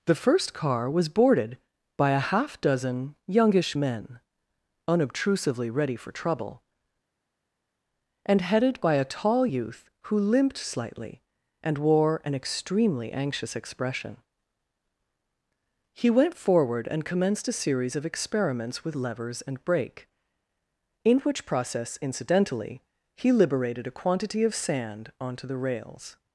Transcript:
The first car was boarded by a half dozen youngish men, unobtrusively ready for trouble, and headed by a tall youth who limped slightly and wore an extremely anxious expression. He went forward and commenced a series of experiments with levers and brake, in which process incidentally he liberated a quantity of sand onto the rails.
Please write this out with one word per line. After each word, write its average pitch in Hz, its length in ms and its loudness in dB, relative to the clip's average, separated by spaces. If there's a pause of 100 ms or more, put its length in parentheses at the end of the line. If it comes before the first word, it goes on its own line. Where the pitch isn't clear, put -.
The 165 100 4
first - 380 2
car 127 360 0
was 156 220 0
boarded 156 480 4 (400)
by 139 140 4
a 139 140 2
half - 360 -2
dozen 131 540 -2 (120)
youngish 196 500 4
men, 123 440 -4 (680)
unobtrusively 147 840 0
ready 131 260 -2
for - 140 -14
trouble, - 500 -6 (1700)
and 196 140 4
headed 220 400 2
by 160 140 2
a 139 100 2
tall 240 420 0
youth 127 460 -4 (140)
who 214 140 0
limped 254 380 2
slightly - 640 -10 (420)
and 156 140 -2
wore 156 480 4
an 143 100 -2
extremely 156 760 -2
anxious 139 420 -4
expression. 123 640 -8 (1800)
He - 160 2
went 262 240 4
forward 120 580 2
and 156 140 -2
commenced 180 440 -2
a - 120 -6
series 127 340 0
of 147 120 -6
experiments 127 760 -4
with 160 120 -6
levers 120 480 -6
and 135 220 -8
brake, - 440 -2 (960)
in 240 140 6
which 285 260 -2
process 123 560 -4
incidentally 135 800 -2 (360)
he 254 160 2
liberated 127 540 2
a 127 100 -10
quantity 202 480 -2
of 220 100 -2
sand 110 680 -6
onto 127 260 -8
the 131 120 -6
rails. - 580 -8 (180)